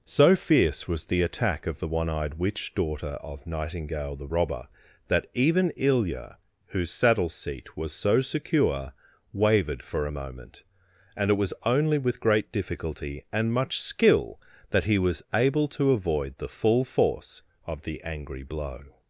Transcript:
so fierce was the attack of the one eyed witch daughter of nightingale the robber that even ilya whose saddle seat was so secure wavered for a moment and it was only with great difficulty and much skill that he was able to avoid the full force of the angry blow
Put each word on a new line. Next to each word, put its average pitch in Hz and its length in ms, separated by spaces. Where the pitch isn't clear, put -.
so 160 300
fierce 113 520
was 82 180
the 90 160
attack 87 460
of 80 120
the 87 80
one 80 220
eyed 76 260
witch 90 380
daughter 78 480
of 73 260
nightingale 78 680
the 69 120
robber 71 440
that 87 240
even 165 420
ilya 98 600
whose 90 240
saddle 110 380
seat - 480
was 80 140
so 110 300
secure 107 720
wavered 98 500
for 76 240
a 76 60
moment 67 540
and 101 140
it 101 80
was 98 160
only 151 340
with 123 220
great 110 320
difficulty 78 800
and 113 220
much 131 260
skill 80 580
that 92 140
he 101 140
was 90 240
able 139 360
to 139 240
avoid 78 460
the 71 100
full 117 360
force - 580
of 78 180
the 80 180
angry 69 420
blow 71 360